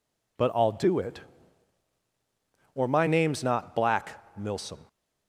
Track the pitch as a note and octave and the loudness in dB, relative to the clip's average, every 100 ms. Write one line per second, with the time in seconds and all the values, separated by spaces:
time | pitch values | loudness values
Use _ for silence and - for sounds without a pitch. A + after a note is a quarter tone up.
0 | _ _ _ - A#2+ A#2 A2+ G#2+ G3 E3 | _ _ _ -2 0 2 0 2 2 2
1 | G2+ - - _ _ _ _ _ _ _ | -4 -10 -20 _ _ _ _ _ _ _
2 | _ _ _ _ _ _ _ C#3 B2+ D3 | _ _ _ _ _ _ _ -2 2 2
3 | D#3+ D#3+ D#3+ C3 B2+ A#2+ - - A#2 G#2+ | 4 4 2 0 -2 -2 -2 0 2 0
4 | - - - - G#2 G2 - D2 - _ | -4 -18 -18 -10 -6 -6 -8 -14 -18 _
5 | _ _ | _ _